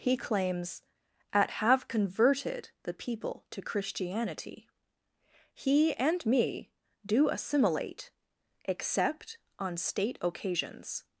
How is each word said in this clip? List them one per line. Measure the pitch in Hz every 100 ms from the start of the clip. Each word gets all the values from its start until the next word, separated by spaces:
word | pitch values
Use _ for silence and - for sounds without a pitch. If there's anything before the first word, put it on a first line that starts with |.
He | 247 254
claims | - 202 185 180 175 - _ _ _ _ _
at | 208 - -
have | 214 262 -
converted | 226 196 185 240 269 - - - _
the | -
people | - - 226 - - _
to | -
Christianity. | - 208 196 - 175 202 220 156 - - _ _ _ _ _ _ _ _ _
He | - 269 285 311
and | - 285 349
me | 226 262 151 - - _ _ _
do | 196 208 302
assimilate | - - 285 214 156 - - - _ _ _ _ _
except | - 180 - - 190 311 - - _ _
on | 185 175
state | - - 214 -
occasions. | 180 175 190 175 120 - - - _ _